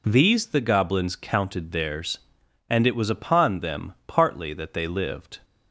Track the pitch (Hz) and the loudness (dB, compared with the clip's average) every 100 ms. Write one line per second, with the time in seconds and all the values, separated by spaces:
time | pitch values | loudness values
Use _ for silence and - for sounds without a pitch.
0 | - 117 185 233 - 147 113 101 85 95 | 4 6 6 2 0 -2 2 2 2 0
1 | 90 - - 107 95 92 80 85 78 76 | -2 -6 -2 -2 -2 -6 -6 -6 -4 -6
2 | 82 - _ _ _ _ _ 117 120 117 | -8 -10 _ _ _ _ _ 2 2 2
3 | 107 107 - 170 147 92 85 76 85 - | -2 -4 2 2 2 0 -4 -6 -10 -16
4 | - - 160 - 80 73 80 82 82 92 | -2 2 2 0 -8 -6 -6 -4 -4 -2
5 | 87 - - - _ _ _ | -4 -6 -12 -20 _ _ _